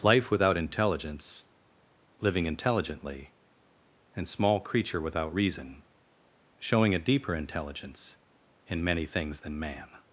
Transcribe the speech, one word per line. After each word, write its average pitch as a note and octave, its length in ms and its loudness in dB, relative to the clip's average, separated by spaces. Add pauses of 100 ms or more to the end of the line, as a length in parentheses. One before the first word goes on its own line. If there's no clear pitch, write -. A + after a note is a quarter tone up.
Life A#2 280 6
without F#2+ 260 6
intelligence D#2+ 840 -2 (760)
living F#2 240 2
intelligently, D#2 880 -2 (840)
and F2+ 140 -6
small G#2 300 2
creature G2 420 -2
without D#2+ 340 -2
reason D2+ 500 -2 (720)
showing A2 360 4
a F2+ 60 2
deeper B2+ 340 0
intelligence D2 840 -8 (500)
in E2+ 160 -2
many E2+ 220 0
things D2+ 360 -6
than D2+ 160 -10
man. D#2 300 -8 (260)